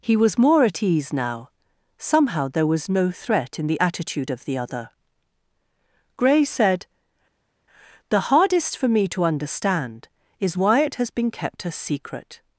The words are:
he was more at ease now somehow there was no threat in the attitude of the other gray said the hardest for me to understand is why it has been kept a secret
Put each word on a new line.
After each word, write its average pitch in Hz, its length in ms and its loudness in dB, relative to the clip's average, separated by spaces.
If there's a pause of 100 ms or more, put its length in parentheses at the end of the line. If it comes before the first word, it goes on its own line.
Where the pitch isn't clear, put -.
he 226 160 2
was 220 200 2
more 294 260 6
at 202 180 0
ease 170 320 0
now 120 380 -4 (480)
somehow 190 500 0
there 160 160 0
was 156 240 0
no 185 220 0
threat 170 480 -4
in 151 80 -2
the 156 120 -2
attitude 160 520 -2
of 123 160 -6
the 135 100 -4
other 120 360 -8 (1200)
gray 285 280 4
said 190 420 0 (1300)
the 202 180 0
hardest 349 480 2
for 254 100 -2
me 214 220 2
to 180 160 -2
understand 147 840 -4 (300)
is 180 220 -4
why 214 240 4
it - 160 -4
has 247 100 -2
been 233 220 -2
kept - 340 -8
a 175 60 -4
secret - 720 -8 (160)